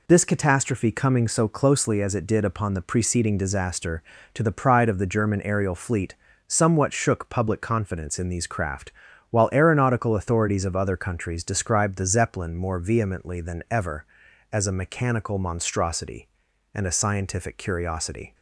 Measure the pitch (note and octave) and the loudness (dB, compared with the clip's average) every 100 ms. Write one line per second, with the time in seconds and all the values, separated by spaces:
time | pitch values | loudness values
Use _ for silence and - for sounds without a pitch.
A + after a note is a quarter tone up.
0 | - F3 - D#3+ D3+ C3+ - B2+ A2+ - | 6 6 6 2 4 2 2 0 0 2
1 | C3+ B2+ A2+ - A2 - C#3 C#3+ - G#2 | 2 4 2 2 0 2 4 4 2 0
2 | G2+ G2 F#2 A2 G2+ - G#2 F#2 - A#2+ | 0 -2 0 0 0 -2 -2 -2 0 0
3 | - A#2+ A2 G2+ F#2+ G2 F2+ - F2 D#2+ | 2 0 2 0 0 0 -2 -4 -6 -6
4 | - - - - A2 - C#3 A#2+ A2+ F#2+ | -10 -20 -16 -4 -2 0 4 4 4 2
5 | F#2+ G#2+ G#2+ G2+ G2+ G#2 G2 F2 - A2 | 0 0 0 0 -2 0 -2 -4 -2 -2
6 | F#2 - _ _ _ - E3 E3 C3+ - | -2 -10 _ _ _ 2 4 4 2 0
7 | - B2+ - - A2 G2 - A2+ G#2 E2+ | 0 0 -2 -2 -2 -2 -2 -4 -2 -6
8 | D2+ - F2+ F2+ - - D#2 C2+ - _ | -6 -4 -4 -4 -6 -6 -6 -6 -14 _
9 | - - _ A#2 A2+ B2+ E3 D3+ C3 B2 | -20 -20 _ 2 4 4 4 6 4 2
10 | A#2+ G#2+ - A2+ G#2+ G2 F#2+ F#2 G2 F2+ | 2 0 2 2 2 0 0 0 0 -2
11 | - F2 - E2 - - - G#2+ G#2 F#2+ | -4 -6 -6 -8 -4 -6 0 2 2 -2
12 | F#2+ G#2 A2+ F#2+ E2+ E2+ F#2 F#2 F2 A#2 | 0 2 2 -2 -6 -4 -4 -4 0 0
13 | G2+ F#2 - F2 E2+ E2+ - A#2 F2+ D2+ | 0 -4 -6 -8 -6 -10 -4 -2 -2 -8
14 | - _ - _ _ A2 G2 F#2+ F2+ - | -12 _ -20 _ _ -2 -2 -2 -6 -4
15 | B2 A#2 - G2+ F#2 E2+ - G#2+ E2+ E2+ | -2 -2 -2 -4 -2 -4 -4 -2 -2 -2
16 | - A1+ - _ _ _ _ G#2 F#2+ - | -8 -12 -18 _ _ _ _ -4 -2 0
17 | G#2+ G2+ F#2+ F#2+ - - - F2 F2 E2 | 0 0 -2 -6 -8 -8 -4 -2 -2 -4
18 | - C#2 - _ | -6 -10 -14 _